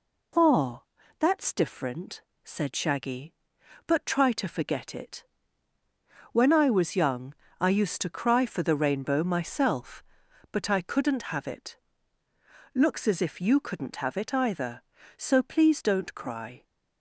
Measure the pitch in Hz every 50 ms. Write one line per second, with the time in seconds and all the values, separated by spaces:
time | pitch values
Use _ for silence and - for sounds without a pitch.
0 | _ _ _ _ _ _ - 339 330 311 262 175 135 123 120 - _ _ _ _
1 | _ _ _ _ - 349 381 - - - - - - - - - 131 127 123 156
2 | 185 - - - _ _ _ _ _ - - - 147 135 - - - 165 143 135
3 | - 139 127 123 135 165 _ _ _ _ _ _ _ - - - _ - 330 302
4 | _ - - 277 277 262 226 - - 170 - - 151 - 151 127 - - - 170
5 | - _ - - _ _ _ _ _ _ _ _ _ _ _ _ _ _ _ _
6 | _ _ _ - - - _ 226 247 269 330 311 302 277 220 190 175 - - 190
7 | 165 139 127 123 123 135 143 _ _ _ _ _ 180 185 196 208 208 - - -
8 | - 180 - - - 240 233 247 262 233 - - 156 160 156 139 151 143 143 139
9 | 131 147 139 143 165 180 175 175 165 - - - 277 233 156 123 - - - -
10 | - _ _ _ _ _ _ _ - _ - - - - 208 190 175 - - 277
11 | 269 294 269 247 - - 165 147 - - - - _ - - _ _ _ _ _
12 | _ _ _ _ _ _ _ _ _ _ - - - _ _ 247 254 226 - -
13 | - 226 190 - 175 156 - - 175 202 269 285 - - 202 - 139 - - -
14 | 143 127 - 185 220 - - 262 262 233 185 - 131 120 117 120 _ _ _ _
15 | - - _ _ - - 269 262 262 _ - 320 320 311 302 - - 214 196 190
16 | 190 - - - - 127 117 113 113 117 123 131 _ _ _ _ _ _ _ _